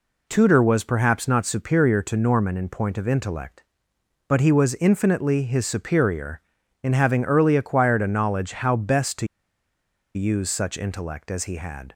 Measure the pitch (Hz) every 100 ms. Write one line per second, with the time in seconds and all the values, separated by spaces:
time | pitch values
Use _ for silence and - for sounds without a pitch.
0 | _ _ _ - 220 147 113 113 - 117
1 | 120 113 - 123 - 107 - 160 143 104
2 | - 110 117 120 98 90 92 - 104 98
3 | 101 131 104 80 65 _ _ _ _ _
4 | _ _ _ 135 151 143 139 139 175 202
5 | 202 180 143 139 127 131 - 110 - 170
6 | 113 80 71 76 _ _ _ _ 131 131
7 | 135 127 - 147 156 147 - 135 127 117
8 | 101 104 107 98 92 - 131 123 104 139
9 | 127 - 113 _ _ _ _ _ _ _
10 | _ 98 101 104 95 - 95 - 98 95
11 | 82 76 - 92 - 85 85 71 67